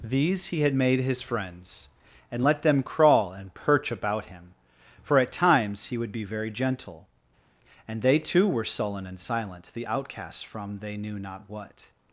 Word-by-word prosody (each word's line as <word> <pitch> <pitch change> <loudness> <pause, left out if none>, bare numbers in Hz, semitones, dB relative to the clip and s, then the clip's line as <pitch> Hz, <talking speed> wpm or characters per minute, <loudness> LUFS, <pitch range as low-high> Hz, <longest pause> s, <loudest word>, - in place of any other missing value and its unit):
These 150 +11 0
he 165 -3 -2
had 145 -1 +3
made 130 -1 +3
his 130 -1 -1
friends, 90 - -7 0.4
and 125 +3 0
let 150 0 +3
them 140 -4 +4
crawl 150 - +5
and 95 -1 -14
perch 145 -2 +2
about 105 -2 -3
him, 90 -1 -19 0.5
for 145 -2 +4
at 125 - +2
times 115 - +3
he 125 - -5
would 115 -3 -4
be 110 -2 -5
very 110 +2 -5
gentle, 130 +3 -4 0.8
and 110 0 -7
they 130 +6 +5
too 180 +5 +3
were 115 - 0
sullen 100 -3 -3
and 95 0 -11
silent 95 -5 -5
the 120 0 -7
outcasts 135 +5 -5
from 100 -2 -9
they 105 +1 -8
knew 105 0 -7
not 95 0 -11
what. 105 -1 -13
115 Hz, 180 wpm, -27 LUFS, 100-135 Hz, 0.8 s, crawl